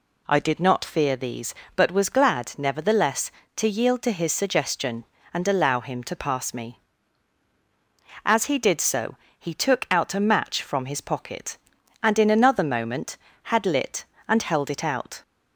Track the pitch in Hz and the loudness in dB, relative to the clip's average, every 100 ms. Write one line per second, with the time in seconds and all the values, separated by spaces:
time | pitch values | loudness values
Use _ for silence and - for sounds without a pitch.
0 | _ _ - 147 160 151 185 - - 165 | _ _ 0 0 2 2 2 2 0 0
1 | 143 131 127 117 117 - - - 170 185 | 0 0 -4 -6 -10 -12 -8 0 2 2
2 | 196 262 269 139 - - 139 135 165 226 | 0 2 2 2 -6 -4 -2 0 0 2
3 | 151 - - - _ - 220 202 247 247 | 2 -2 -8 -12 _ -4 -2 2 0 2
4 | 247 180 165 - 202 160 139 - 127 117 | -2 -2 -2 -2 0 0 0 -4 -4 -6
5 | - _ - 175 180 196 147 123 127 123 | -12 _ -8 -4 0 2 2 0 -4 -10
6 | 120 180 147 127 - 123 117 - _ _ | -8 -8 -4 -4 -6 -10 -12 -14 _ _
7 | _ _ _ _ _ _ _ _ _ _ | _ _ _ _ _ _ _ _ _ _
8 | _ - - 220 - 277 214 156 - 127 | _ -6 2 2 2 2 2 2 0 -2
9 | 113 - _ _ - 160 - 254 - 180 | -4 -10 _ _ -10 -2 2 2 2 0
10 | - 202 208 190 - - - 139 131 143 | 2 0 2 2 0 -8 -4 -4 -4 -10
11 | - 147 - - - - _ _ _ _ | -4 -6 -4 -12 -12 -14 _ _ _ _
12 | 220 214 214 220 254 247 156 120 117 131 | 0 4 4 6 4 4 0 -2 -2 -6
13 | - - _ _ - 226 196 143 - - | -8 -14 _ _ -2 0 2 0 0 -8
14 | - _ - - - 156 139 143 156 127 | -14 _ -2 0 2 -2 -2 -4 -2 -4
15 | - - _ _ _ | -6 -12 _ _ _